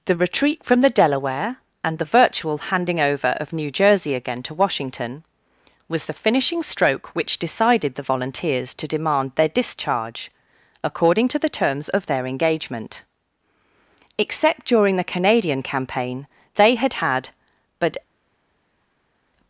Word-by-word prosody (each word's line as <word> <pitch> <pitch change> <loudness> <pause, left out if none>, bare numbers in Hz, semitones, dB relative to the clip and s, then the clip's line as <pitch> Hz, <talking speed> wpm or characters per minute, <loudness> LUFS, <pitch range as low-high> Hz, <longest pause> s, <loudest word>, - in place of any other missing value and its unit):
The 185 - +2
retreat 275 - 0
from 245 0 +3
the 275 - +6
Delaware 140 - +1 0.3
and 160 0 -3
the 165 -2 -5
virtual 175 -10 +4
handing 175 +1 -2
over 140 -3 +1
of 150 +1 -8
New 155 -2 -4
Jersey 185 -2 +3
again 125 0 -6
to 155 - -7
Washington 140 -7 -2 0.6
was 165 -2 -3
the 155 - -9
finishing 265 +9 +3
stroke - - 0
which - - -1
decided 195 - +1
the 140 -2 -10
volunteers 130 +1 -2
to 155 - -4
demand 150 -4 -1
their 155 0 +3
discharge, 115 - -2 0.5
according 175 +9 +2
to 295 - -1
the 315 - 0
terms 145 - -2
of 200 -1 -2
their 130 -3 -2
engagement. 135 -4 -3 1.1
Except 310 +9 +2
during 205 -5 +4
the 180 - -3
Canadian 180 - +2
campaign 130 0 -5 0.3
they 215 +4 +7
had 265 +3 -1
had - - -1 0.5
but - - -1
160 Hz, 135 wpm, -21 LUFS, 135-210 Hz, 1.1 s, they